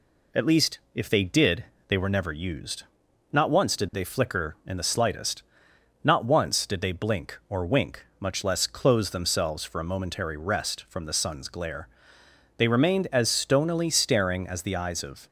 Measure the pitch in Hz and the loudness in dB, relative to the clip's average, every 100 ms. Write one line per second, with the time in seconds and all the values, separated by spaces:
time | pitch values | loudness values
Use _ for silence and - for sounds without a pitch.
0 | _ _ _ - 123 160 - - _ - | _ _ _ -2 4 4 4 -2 _ -6
1 | 104 104 92 151 123 87 - _ _ 98 | 2 2 4 4 4 2 -4 _ _ 0
2 | 95 98 87 76 90 71 - - - _ | 2 0 0 -6 -6 -6 -8 -10 -12 _
3 | _ _ _ 143 131 165 147 - 95 101 | _ _ _ 0 4 2 2 -2 -2 -4
4 | 87 - 123 95 78 - - 92 - - | -4 -2 0 0 -4 -8 -8 -4 -2 2
5 | 113 - - - _ _ _ _ _ _ | 0 0 -6 -8 _ _ _ _ _ _
6 | 143 170 113 151 85 - - 98 95 90 | 2 2 4 2 2 -2 -2 -2 -2 -2
7 | 107 98 67 - _ 98 90 131 73 - | -2 -2 -4 -16 _ -6 2 0 0 -8
8 | - _ 98 - 98 90 - - 143 117 | -20 _ -6 -2 -2 0 -2 2 4 4
9 | 98 90 87 - 82 78 - 85 80 95 | 2 -2 -2 0 0 -4 -8 -6 -4 -4
10 | 90 - 82 76 85 101 - - - 92 | -4 -4 -6 -4 -2 -2 -2 -8 -10 -10
11 | 78 - - 73 64 87 82 73 - _ | -4 -2 -2 -6 -10 -8 -6 -8 -12 _
12 | - - - _ _ - 117 120 165 190 | -20 -20 -20 _ _ 0 2 4 4 2
13 | 180 131 117 - - 135 165 170 170 - | 0 0 2 -2 2 2 2 -2 0 0
14 | - 110 92 92 87 90 101 90 87 85 | 2 2 2 -2 -4 -6 -4 -4 -4 -6
15 | 71 67 - | -10 -14 -20